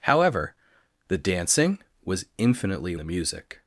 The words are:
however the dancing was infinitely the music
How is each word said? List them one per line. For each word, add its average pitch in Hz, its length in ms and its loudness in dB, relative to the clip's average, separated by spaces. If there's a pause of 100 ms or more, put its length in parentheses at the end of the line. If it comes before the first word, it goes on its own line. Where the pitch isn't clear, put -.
however 147 540 2 (540)
the 95 80 0
dancing 95 640 0 (240)
was 92 220 -4 (120)
infinitely 95 580 0
the 78 80 -8
music 82 520 -6 (100)